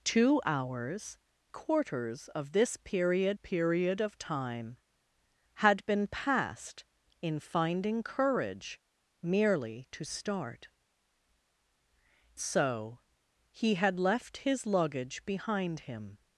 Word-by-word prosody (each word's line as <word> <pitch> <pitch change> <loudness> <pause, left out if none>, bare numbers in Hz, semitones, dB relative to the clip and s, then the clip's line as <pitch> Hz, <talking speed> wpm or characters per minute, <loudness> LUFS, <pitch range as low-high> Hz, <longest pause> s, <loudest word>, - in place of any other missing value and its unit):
Two 255 +5 +6
hours 130 - -3 0.3
quarters 145 - -2
of 150 -2 -6
this 230 +4 +4
period 190 +1 +1
period 180 0 +1
of 210 -2 -2
time 125 -6 -5 0.8
had 205 -2 +6
been 205 -1 +2
passed 275 +5 -1 0.4
in 155 -3 -2
finding 185 +8 0
courage 240 - -1 0.4
merely 170 - +2
to 160 - -9
start. 190 +5 -5 1.7
So, 120 -2 0 0.5
he 220 -2 +2
had 190 -1 +3
left 190 +6 +1
his 270 -4 -1
luggage 150 -9 0
behind 195 -5 -2
him. 105 -6 -12
180 Hz, 95 wpm, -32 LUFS, 135-210 Hz, 1.7 s, Two